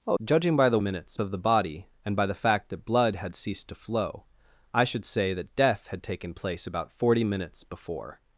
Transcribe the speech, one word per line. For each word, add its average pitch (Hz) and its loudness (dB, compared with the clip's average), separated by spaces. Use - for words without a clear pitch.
"Oh. 226 2
Judging 160 2
by 135 6
the 117 4
minutes 98 -2
of 98 -2
the 95 -4
body, 95 0
and 104 -2
by 101 2
the 98 -2
fact 107 0
that 90 -10
blood 113 2
had 90 -10
ceased - -10
to - -14
flow, 107 -6
I 120 6
should 120 -2
say 95 0
that 90 -8
death 131 2
had - -10
taken 90 -8
place - -6
about 87 -6
forty 117 2
minutes 98 -4
before." 69 -12